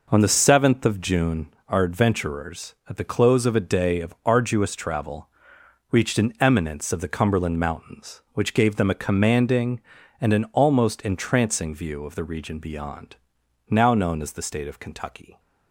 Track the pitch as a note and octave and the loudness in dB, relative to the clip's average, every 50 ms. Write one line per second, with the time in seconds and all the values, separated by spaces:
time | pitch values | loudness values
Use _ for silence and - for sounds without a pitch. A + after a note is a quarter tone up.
0 | _ _ - G#2 G#2+ F#2 - - - - C#3+ C#3 C3+ C3+ B2+ B2+ - A#2 G#2 F#2+ | _ _ 4 4 4 4 2 2 6 6 6 6 6 4 2 2 0 -2 -2 -2
1 | E2 F#2 F#2 F2 E2 E2 E2 D#2+ D#2+ - _ _ _ - G#2+ F#2+ F#2 F2 F2 F#2 | -2 0 0 2 2 0 -2 -4 -6 -10 _ _ _ -2 0 0 0 0 0 2
2 | A#2 A2+ - - - D#2 C#2+ C#2+ D2 D#2 - - - - _ _ _ - - - | 2 2 2 -2 -6 -8 -8 -10 -12 -14 -14 -16 -16 -18 _ _ _ -14 -10 -10
3 | - - - - A#2+ A#2+ C3 C3 A#2 B2+ A2 A2+ F2+ - - F#2 F2+ F2+ F2 F2 | -10 -6 2 4 4 6 6 4 2 2 0 0 0 0 -2 0 2 0 0 -2
4 | E2+ E2 - _ _ A#2 A2+ B2 A#2+ - A#2 G#2+ G2+ - - - - E2+ D#2+ D2 | -4 -8 -14 _ _ 2 2 2 2 0 0 0 0 -2 -4 -8 -8 -6 -6 -6
5 | D2 - D2 D#2 - _ _ _ _ - - - - - _ _ _ _ - A#2 | -6 -8 -12 -12 -14 _ _ _ _ -20 -20 -20 -20 -20 _ _ _ _ 2 2
6 | A2 - - - G#2 A#2 - _ C3+ C3+ C3 G#2 E2 D#2 D#2 D2 - - F#2+ E2+ | 2 2 0 0 0 0 0 _ 4 4 4 2 0 -2 -8 -10 -6 -6 -6 -6
7 | F2+ F2+ - - G#2+ G#2 G2 F#2 F2 E2+ E2+ E2 E2+ E2 D#2+ - _ - - - | -6 -8 -2 0 2 2 2 2 0 0 0 0 -2 -2 -2 -6 _ -20 -20 -20
8 | - - - - _ _ _ - G2+ - - - A2 G#2+ G2+ - G#2+ G2 F#2 _ | -20 -20 -20 -20 _ _ _ -4 -4 -2 0 2 2 2 2 0 0 0 0 _
9 | - - G2+ G2 G#2 A2 A#2+ B2 B2 A2+ B2+ B2 A#2+ A#2+ B2 A#2+ _ _ - - | -2 -2 0 2 2 2 4 2 2 0 0 -2 -2 -4 -6 -8 _ _ -20 -20
10 | - _ _ _ C3+ G#2+ G#2+ G#2 A2 - - - C#3 D3+ C#3+ B2+ A#2 G#2+ - - | -20 _ _ _ 0 2 2 2 0 -2 0 2 2 4 4 2 2 0 -2 -4
11 | - A2 F#2+ - - - - B2+ A#2+ G#2+ - - E2 D#2 D2+ D2+ E2 D#2 D2 C#2+ | -6 -6 -4 -4 -4 -2 0 0 0 0 -2 -6 -6 -6 -8 -8 -8 -8 -8 -8
12 | D2 D2 - - E2 D#2 E2 D#2+ D#2 - D#2+ D#2 D#2+ D#2+ D2+ D2 C#2+ C#2+ - - | -10 -10 -8 -10 -8 -8 -8 -10 -10 -10 -12 -10 -10 -10 -10 -10 -10 -10 -12 -14
13 | - _ - _ _ _ _ _ _ _ _ _ _ _ G#2+ A2 A#2 B2 A#2+ G#2+ | -18 _ -20 _ _ _ _ _ _ _ _ _ _ _ 2 4 4 4 4 2
14 | F#2+ E2+ E2 D#2 D2+ - - - - - - D#2 C#2+ C#2+ - - - - - - | 0 0 -2 -4 -6 -10 -10 -12 -12 -8 -8 -8 -10 -10 -12 -14 -16 -16 -12 -12
15 | - - _ - - - - _ _ _ _ _ _ _ | -14 -14 _ -18 -20 -20 -20 _ _ _ _ _ _ _